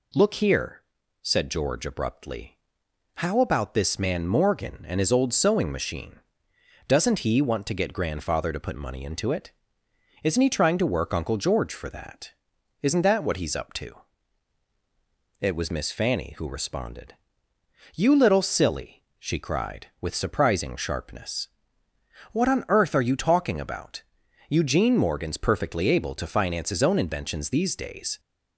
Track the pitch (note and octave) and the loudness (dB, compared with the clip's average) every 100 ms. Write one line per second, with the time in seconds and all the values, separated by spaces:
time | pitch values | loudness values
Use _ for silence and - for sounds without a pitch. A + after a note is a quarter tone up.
0 | _ - G#3 - G#3 C3+ - - _ _ | _ 2 2 4 2 2 0 -12 _ _
1 | _ _ - - C#2 E2 C#2+ B1 C#2+ - | _ _ -2 0 0 -2 -2 -4 -8 -4
2 | B1 - - A#1+ - _ _ _ _ _ | -6 -6 -10 -10 -12 _ _ _ _ _
3 | _ - F3 A3 B3+ C3 G#2 A2+ F#2 - | _ -6 -2 0 2 2 2 0 0 0
4 | F#2+ F2 F2 A2+ G3 F#3+ - - - G2 | 0 0 2 2 2 0 -6 -10 -4 -2
5 | F#2+ B2 B2+ - G3 G#3+ E2+ C2+ - C#2 | 2 2 2 2 2 2 0 -4 -6 -8
6 | - - _ _ _ _ _ _ - C3+ | -12 -20 _ _ _ _ _ _ 2 2
7 | - - A2 A#2 C#3+ A2 - F#2 D#2+ - | 4 0 2 2 2 -2 -4 -4 -4 -2
8 | E2+ D2+ - D#2+ E2 D2+ - B1+ C2+ C2 | -2 -2 0 0 0 -4 -6 -8 -8 -8
9 | C2+ D#2 G#2+ F3 - _ _ _ _ _ | -8 -4 -2 -4 -6 _ _ _ _ _
10 | _ _ D#3+ F#3+ C4 - E3 F3 E3+ E2+ | _ _ 0 4 2 4 2 4 2 0
11 | E2+ F2 E2 A2 E3 G#3+ F#2 - - F2 | 0 -2 0 0 2 2 0 -6 -10 -10
12 | - - - _ _ _ _ _ C#3+ E3+ | -14 -16 -20 _ _ _ _ _ 0 2
13 | F3+ G#3+ C#3+ F2+ E2 - - - - - | 2 2 -2 -4 -4 -6 -8 -10 -12 -14
14 | _ _ _ _ _ _ _ _ _ _ | _ _ _ _ _ _ _ _ _ _
15 | _ _ _ _ G2 E2 D#2+ D#2+ - - | _ _ _ _ -2 0 -2 -4 -6 -2
16 | A2 A2+ - D2 D2+ C2+ - C#2+ A#1+ A#1+ | -2 -2 -6 -10 -8 -8 -8 -8 -8 -12
17 | - - _ _ _ _ _ _ - - | -18 -20 _ _ _ _ _ _ -16 0
18 | A3+ C#4+ A#3+ F#3+ F#3+ - B2+ C#2+ - _ | 4 6 8 6 2 2 2 2 -10 _
19 | _ _ - D#2+ - D2 G#1 - - _ | _ _ -6 -6 -4 -4 -4 -8 -18 _
20 | F2 - F2 - C3+ F#2+ C2 B1 - C2+ | -6 -4 -6 2 2 2 -2 -8 -6 -6
21 | - A#1 - - - _ _ _ _ _ | -6 -16 -12 -10 -12 _ _ _ _ _
22 | _ - - G#3+ B3+ C4 - G#3+ F3 C#3+ | _ -20 -8 0 2 2 4 4 4 2
23 | B2 C3+ - F3 F3 D#2+ C#2 A#2 - - | 2 0 2 2 2 -6 -6 -8 -10 -18
24 | _ _ _ _ _ D3+ D3 D3 A#3 A#3+ | _ _ _ _ _ 2 4 4 4 4
25 | F#2 D2 D#2+ - - G#2 E2 E2+ G2 E3+ | 2 0 -4 -2 0 0 0 0 2 2
26 | D2 C2+ F2 G#2+ F#2 E2+ D#2 E2+ C#3+ G3 | -2 -6 -2 0 0 -2 -4 0 2 2
27 | F2 D2 D2 E2 D2 - F#3 - - - | -2 -4 -6 -6 -2 -2 -2 -6 -10 -10
28 | - - _ _ _ | -10 -10 _ _ _